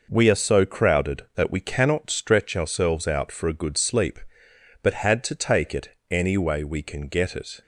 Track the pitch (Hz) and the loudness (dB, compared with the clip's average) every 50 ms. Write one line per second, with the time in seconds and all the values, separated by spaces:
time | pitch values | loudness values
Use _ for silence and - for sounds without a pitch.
0 | _ - 107 113 117 110 101 - - - 110 101 95 - - - 117 95 78 73 | _ 0 2 6 6 6 6 4 2 4 4 4 4 2 0 2 4 4 4 4
1 | 69 71 69 - - _ _ - 85 - - 95 _ - - - 127 143 151 147 | 2 0 -6 -8 -10 _ _ -2 -2 0 0 -4 _ -4 0 0 2 2 2 -2
2 | _ - - - - - 110 104 - - - 95 82 - - - 92 85 82 80 | _ -8 -8 -8 2 2 2 2 2 -2 -6 -4 -4 -4 -2 0 0 0 0 -2
3 | - 82 76 69 - - - - - 82 80 - 85 78 76 - - - - - | -2 -4 -2 -2 -4 -6 -8 -6 -4 -4 -4 -2 -6 -4 -2 -2 -4 0 0 0
4 | 95 67 - - - - _ _ _ _ _ _ _ - _ _ - 101 - - | 0 0 -4 -10 -18 -18 _ _ _ _ _ _ _ -20 _ _ -2 -2 -2 0
5 | - 104 110 117 - - - _ - - 120 90 76 - - 71 - - _ _ | 0 2 0 2 0 -8 -8 _ -2 0 0 0 0 -2 -6 -8 -8 -10 _ _
6 | _ _ 92 87 90 92 95 101 90 80 73 76 76 71 80 76 71 - - 71 | _ _ -2 0 0 0 0 0 0 0 -2 -4 -4 -6 -6 -8 -8 -8 -10 -10
7 | 71 67 - 87 90 90 - - - - - - _ | -10 -4 -2 -2 -2 -2 -4 -10 -12 -12 -18 -20 _